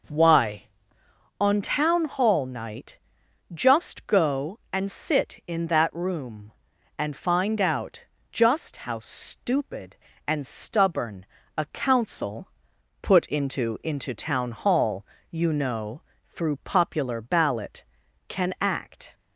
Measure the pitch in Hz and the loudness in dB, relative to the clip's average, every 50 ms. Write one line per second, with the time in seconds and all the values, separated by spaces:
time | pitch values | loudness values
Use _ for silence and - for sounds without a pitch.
0 | _ - 147 151 165 165 160 139 117 107 104 101 - _ _ _ _ _ _ _ | _ -6 2 4 6 8 8 6 6 2 -4 -10 -16 _ _ _ _ _ _ _
1 | _ _ _ _ _ _ _ _ 202 202 202 208 196 - - 277 294 330 349 349 | _ _ _ _ _ _ _ _ 0 2 2 2 0 -2 -2 0 2 2 2 2
2 | 330 277 - - 254 226 190 151 131 131 127 120 113 110 107 120 - - - _ | 0 -2 0 2 2 4 4 2 0 -4 -6 -6 -6 -6 -8 -10 -12 -14 -20 _
3 | _ _ _ _ _ _ _ _ _ _ 175 - - 254 269 339 - - - - | _ _ _ _ _ _ _ _ _ _ -8 2 4 6 6 4 2 -4 -8 -8
4 | _ - - 190 165 147 139 135 139 165 208 - _ _ - 190 196 196 - - | _ 2 2 4 4 2 0 -2 -4 -6 -8 -12 _ _ -4 -4 -4 -4 -6 -8
5 | - - 320 240 - - - - _ - 170 165 170 160 170 156 160 160 - 170 | -4 0 0 0 0 -2 -10 -16 _ -6 -4 -4 0 2 4 4 4 2 0 -4
6 | 175 185 185 160 135 123 110 104 101 110 _ _ _ _ _ _ _ _ _ - | -4 -2 -2 -4 -6 -8 -10 -12 -14 -18 _ _ _ _ _ _ _ _ _ -4
7 | 151 151 135 - - 180 175 180 190 214 220 202 196 170 147 123 104 - - - | -4 -4 -4 -4 -2 0 0 2 0 0 0 0 0 0 0 -2 -4 -6 -10 -16
8 | - _ _ _ _ _ - - 226 226 285 311 - - - - - - 117 113 | -20 _ _ _ _ _ 0 4 4 4 4 0 -4 -12 -14 -10 -6 -6 -6 -6
9 | - - - - - - - _ _ - 254 285 - _ - 107 95 90 - _ | -6 -10 -10 -8 -6 -6 -6 _ _ -2 -2 -2 -2 _ -10 -12 -12 -12 -18 _
10 | _ - _ _ _ - 156 151 135 - - - - - - 220 196 185 160 139 | _ -20 _ _ _ -4 -4 -2 -4 -6 -6 -6 -6 -2 2 2 2 4 2 -2
11 | 120 113 101 92 92 _ _ _ _ _ _ - 151 _ - - - 269 262 247 | -4 -4 -6 -12 -14 _ _ _ _ _ _ -6 -6 _ -6 -6 0 2 2 2
12 | 226 - - - - 101 104 113 180 _ _ _ _ _ _ _ _ _ _ _ | 2 -2 -4 -4 -4 -6 -6 -8 -12 _ _ _ _ _ _ _ _ _ _ _
13 | - - 202 175 - - - 147 143 135 - 143 120 113 110 - - 160 151 139 | 2 6 6 6 6 4 -2 -2 -2 -2 0 -2 -2 -2 -2 -4 -4 -4 -4 -4
14 | - - 120 - - - 147 127 123 123 113 - - 202 180 151 127 110 98 98 | -4 -6 -6 -6 -4 -2 -2 -2 -2 -4 -6 0 2 2 4 4 2 0 -2 -6
15 | - _ - _ _ _ - 160 170 165 156 147 139 131 120 113 107 107 120 165 | -10 _ -20 _ _ _ -4 -2 0 0 0 0 0 -2 -2 -2 -4 -6 -8 -10
16 | _ _ _ _ _ _ _ - 170 156 147 - _ - - 185 170 _ - 160 | _ _ _ _ _ _ _ -4 -2 -2 -2 -4 _ 0 2 2 2 _ -2 -4
17 | 139 123 117 117 113 - 180 170 160 147 127 113 101 - - - _ _ _ _ | -2 -2 -4 -6 -4 0 2 2 2 2 0 -2 -6 -8 -12 -16 _ _ _ _
18 | _ _ _ _ _ _ - - 185 180 - _ - 202 165 - - - - _ | _ _ _ _ _ _ -4 -4 -2 -2 -2 _ -2 -2 -2 -4 -6 -12 -18 _
19 | - - _ _ _ _ _ | -18 -18 _ _ _ _ _